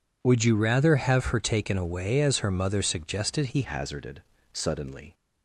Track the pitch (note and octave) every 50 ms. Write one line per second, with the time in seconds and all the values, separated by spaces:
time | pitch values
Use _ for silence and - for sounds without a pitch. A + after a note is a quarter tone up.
0 | _ _ _ _ _ B2+ B2+ A#2 A2 A#2 A2+ G2+ A2 A2 A#2+ C3 C#3+ E3 D#3 B2
1 | - - B2+ B2+ - - - A2+ - - A#2 G#2+ G2+ - G2+ F#2+ F2+ E2 F2 F2+
2 | F#2 G2 B2 C#3+ D3 C#3+ B2+ - - G#2 F#2+ F2+ F#2 G2 G#2 G2+ F#2 - - F#2
3 | D#2 - - G2 G#2+ - - D#3 D3 B2 - D3 A#2 - - C3+ C#3+ C#3 D3 C#3+
4 | B2 D#3 C#3+ - _ _ _ _ _ _ _ - - E3+ D#3 D3 C#2+ C2+ C#2 B1+
5 | - - _ _ _ _ _ _